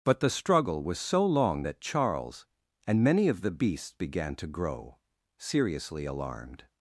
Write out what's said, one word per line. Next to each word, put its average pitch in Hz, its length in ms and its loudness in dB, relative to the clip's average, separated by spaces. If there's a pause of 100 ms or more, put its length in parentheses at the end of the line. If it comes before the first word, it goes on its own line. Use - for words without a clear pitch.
But 131 160 4
the 139 100 2
struggle 110 540 2
was 85 160 -2
so 190 260 2
long 117 400 2
that 73 180 -6
Charles 80 640 -2 (420)
and 110 160 4
many 180 240 6
of 110 140 0
the 98 100 -2
beasts 80 420 -2
began 76 440 -4
to - 100 -8
grow 73 520 -6 (380)
seriously 78 680 -2
alarmed. 65 600 -8 (180)